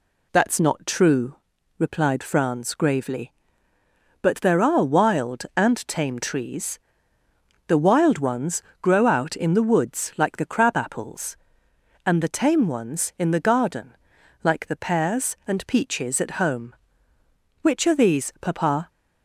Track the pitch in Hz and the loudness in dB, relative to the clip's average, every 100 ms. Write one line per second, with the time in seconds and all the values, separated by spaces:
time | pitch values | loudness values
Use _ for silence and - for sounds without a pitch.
0 | _ _ _ 175 - - 156 - - - | _ _ _ 0 2 2 0 0 -8 2
1 | 175 135 123 - _ _ _ _ 165 - | 4 4 -2 -10 _ _ _ _ -6 0
2 | 147 131 - 160 131 123 123 - 160 135 | 0 -2 -2 0 0 -4 -10 -2 0 0
3 | - 131 120 _ _ _ _ _ _ _ | -4 -10 -10 _ _ _ _ _ _ _
4 | _ _ 139 - 180 170 247 330 147 156 | _ _ -2 0 2 4 4 2 2 4
5 | 220 170 120 127 - - 214 240 - - | 4 2 -4 -8 -6 0 2 0 -4 -4
6 | 143 123 - 143 120 135 - - _ _ | -4 -4 -6 -6 -6 -8 -10 -12 _ _
7 | _ _ _ _ _ _ - 160 165 254 | _ _ _ _ _ _ 0 2 4 4
8 | 339 170 135 123 151 - _ _ 185 190 | 4 2 -2 -2 -4 -6 _ _ 0 2
9 | 240 139 147 - 165 190 226 214 120 - | 2 0 -2 -4 0 2 2 2 0 -6
10 | - - 151 - 156 - 233 180 113 - | -10 -2 -2 -2 -6 2 2 0 -6 -10
11 | 104 - - - _ _ _ _ _ _ | -12 -12 -14 -14 _ _ _ _ _ _
12 | - 170 156 - 269 330 196 120 113 156 | -2 0 -2 0 2 2 2 -2 -6 -8
13 | - - 170 165 220 240 233 120 - _ | -8 -2 0 2 2 2 0 -4 -12 _
14 | _ _ _ _ 165 156 - 151 - 170 | _ _ _ _ -2 -2 -6 -8 -2 0
15 | 160 240 - - - 196 - 247 - - | 0 -2 -6 -8 -6 -6 -2 -2 -2 -6
16 | 123 - - - 175 123 120 _ _ _ | -4 -4 -4 -2 -2 -2 -10 _ _ _
17 | _ _ _ _ _ _ 311 254 339 294 | _ _ _ _ _ _ -2 2 0 4
18 | 220 143 - _ - - 160 143 170 _ | 4 2 -4 _ -8 -2 0 0 -4 _
19 | _ _ | _ _